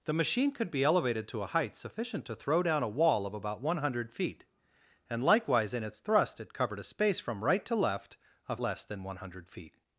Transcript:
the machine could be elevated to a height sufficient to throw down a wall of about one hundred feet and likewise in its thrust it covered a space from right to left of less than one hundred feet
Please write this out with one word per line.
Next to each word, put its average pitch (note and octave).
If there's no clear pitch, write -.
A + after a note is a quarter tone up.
the D#3
machine A#3+
could G3+
be C3+
elevated B2+
to G#2+
a F#2
height B2+
sufficient -
to A2+
throw D#3+
down D#3+
a A#2
wall A2+
of G2
about G#2
one D3+
hundred A#2+
feet -
and A#2+
likewise C3
in A#2
its G#2+
thrust G3
it G#2
covered G#2
a G2
space -
from G#2
right D#3+
to A#3
left A2
of A#2+
less G#2+
than G2
one F#2+
hundred F2+
feet D#2+